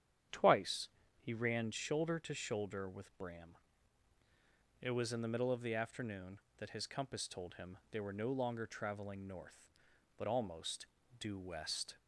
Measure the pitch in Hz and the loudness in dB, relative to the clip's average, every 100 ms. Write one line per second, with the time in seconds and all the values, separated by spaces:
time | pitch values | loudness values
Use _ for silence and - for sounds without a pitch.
0 | _ _ _ - 196 117 90 - - - | _ _ _ 8 10 10 6 -4 -6 -12
1 | - - - 113 117 117 113 - - 151 | -20 -10 -4 0 2 2 0 -2 0 2
2 | 165 165 - 147 - 107 101 101 95 98 | 2 0 -2 -6 0 0 0 -2 -4 -6
3 | 95 - 90 85 85 85 _ _ _ _ | -12 -8 -8 -8 -14 -20 _ _ _ _
4 | _ _ _ - - - _ - 127 123 | _ _ _ -20 -20 -20 _ -6 0 0
5 | 117 117 113 117 123 123 120 113 113 - | 2 0 0 2 2 2 0 0 -2 -4
6 | 120 98 92 98 _ - 104 110 - - | -4 -4 -8 -12 _ -12 -8 -6 -6 -4
7 | 135 107 - - 87 - 90 92 - 110 | -4 -6 -6 -6 -8 -8 -10 -12 -6 -4
8 | 101 101 113 131 123 117 110 - 107 104 | -4 -2 0 2 0 -2 -6 -4 -4 -2
9 | 101 98 95 90 73 - - - - - | -6 -6 -8 -8 -10 -18 -20 -20 -20 -20
10 | _ - 107 123 104 82 - - - _ | _ -4 2 2 2 -4 -6 -6 -10 _
11 | _ 123 107 98 92 80 78 - - - | _ -6 -4 -4 -4 -6 -4 -4 -4 -10